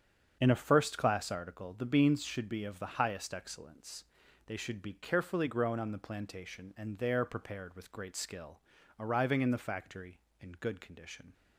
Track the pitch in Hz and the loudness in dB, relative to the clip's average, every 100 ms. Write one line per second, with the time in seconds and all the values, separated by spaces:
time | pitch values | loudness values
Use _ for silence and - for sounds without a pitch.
0 | _ _ _ _ 127 120 - 147 - - | _ _ _ _ 6 6 6 6 6 2
1 | 123 104 - 90 87 - 92 98 123 143 | 4 4 0 -6 -6 -10 -10 -6 4 6
2 | 143 143 - - 107 110 104 95 101 - | 8 6 0 -4 -4 -4 -6 -6 -8 0
3 | 120 98 - 92 - - 76 73 - - | 0 0 -6 -8 -10 -14 -14 -18 -16 -16
4 | - _ - _ - 110 - 107 101 95 | -16 _ -20 _ -8 -6 -4 -6 -8 -10
5 | - 180 175 180 151 117 117 113 110 101 | 0 0 2 -2 0 2 2 0 -4 -6
6 | - 104 104 95 90 - 92 104 107 98 | -6 -8 -6 -10 -12 -14 -14 -10 -8 -2
7 | 120 123 120 117 - 101 90 92 - - | 2 2 0 -4 -6 -10 -8 -14 -14 -10
8 | 95 - - 90 76 - _ - - - | -10 -8 -8 -8 -12 -16 _ -20 -20 -8
9 | 110 117 127 135 127 120 - 95 - 98 | 0 2 4 4 4 2 0 -6 -6 -14
10 | 90 90 _ _ 95 87 117 98 - 85 | -14 -16 _ _ -16 -6 -6 -6 -12 -16
11 | 82 - 87 - _ | -16 -16 -18 -20 _